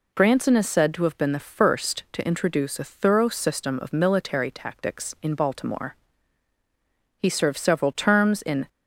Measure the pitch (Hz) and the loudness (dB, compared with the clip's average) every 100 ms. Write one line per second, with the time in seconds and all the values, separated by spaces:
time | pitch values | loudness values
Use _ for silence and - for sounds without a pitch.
0 | _ - 196 254 - 240 190 - 151 160 | _ 2 4 4 4 2 2 2 2 0
1 | 170 - 143 143 - - 202 - - - | -4 0 -2 -2 -8 2 2 2 -4 -8
2 | _ - - 170 180 151 139 - 139 _ | _ -6 -4 -2 -2 -2 -4 -8 -10 _
3 | 196 214 233 - 165 - 139 131 - 151 | 2 4 2 0 -4 -2 -4 -6 -4 0
4 | 180 196 - 143 127 - 113 - - - | 2 2 0 -4 -4 -6 -12 -6 -8 -6
5 | - - 156 151 143 - 120 107 139 - | -14 -8 -6 -2 -2 -2 -8 -8 -10 -14
6 | _ _ _ _ _ _ _ _ _ _ | _ _ _ _ _ _ _ _ _ _
7 | _ _ 185 - 156 135 - 165 143 - | _ _ -2 0 -2 0 0 2 0 0
8 | - 208 208 208 - 139 - _ | 2 4 4 0 -2 -4 -4 _